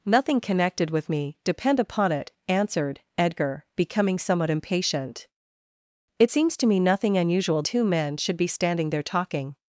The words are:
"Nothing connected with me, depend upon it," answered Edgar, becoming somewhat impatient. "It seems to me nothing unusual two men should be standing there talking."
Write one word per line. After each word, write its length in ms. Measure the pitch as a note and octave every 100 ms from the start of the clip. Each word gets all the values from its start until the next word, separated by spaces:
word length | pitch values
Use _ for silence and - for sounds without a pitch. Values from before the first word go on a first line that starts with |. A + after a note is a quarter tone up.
"Nothing 360 | G3+ A#3 C4+ C4
connected 480 | - F#3 F3+ - E3
with 200 | D#3 D#3
me, 280 | D3+ C#3+ -
depend 360 | - F3 C4 C#4
upon 320 | - - F#3+
it," 200 | D3 - _ -
answered 540 | F#3 G#3 E3+ C#3+ C#3 _ -
Edgar, 460 | F3 - C#3+ C#3+ _
becoming 420 | - E3+ G#3+ G3 F#3
somewhat 320 | - F3 D#3+
impatient. 760 | D#3 - F3+ - D3 C3 A2+ - _ _ _ _ _ _ _ _ _
"It 140 | A#3
seems 260 | D4 D#4+
to 120 | - A#3+
me 120 | G3
nothing 380 | F#3 G3 G#3+ F#3+
unusual 460 | E3+ F3+ F#3+ D#3
two 220 | D3+ A#3+ A3
men 320 | E3+ D3 D3+
should 180 | - E3+
be 120 | F3
standing 420 | - F3 F3 D#3
there 120 | D3+
talking." 540 | - F3+ F3+ D3 C3+ C#3+ _